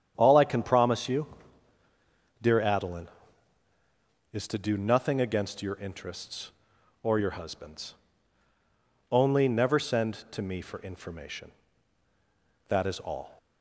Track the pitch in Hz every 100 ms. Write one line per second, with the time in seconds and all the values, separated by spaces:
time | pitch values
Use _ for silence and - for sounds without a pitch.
0 | _ - 117 147 143 123 110 127 120 117
1 | - 131 151 - - _ _ _ _ _
2 | _ _ _ _ 117 113 107 101 95 87
3 | 87 - - _ _ _ _ _ _ _
4 | _ _ _ 107 - 107 104 101 101 123
5 | - 135 123 107 98 - 101 98 98 -
6 | 90 87 - - - _ _ _ _ _
7 | 117 110 101 87 82 - 76 78 - -
8 | _ _ _ _ _ _ _ _ _ _
9 | _ 123 139 139 135 113 127 147 - 117
10 | 110 107 - - 98 92 85 - 95 90
11 | - 82 71 - - _ _ _ _ _
12 | _ _ _ _ _ _ _ 98 95 90
13 | - 71 71 - _ _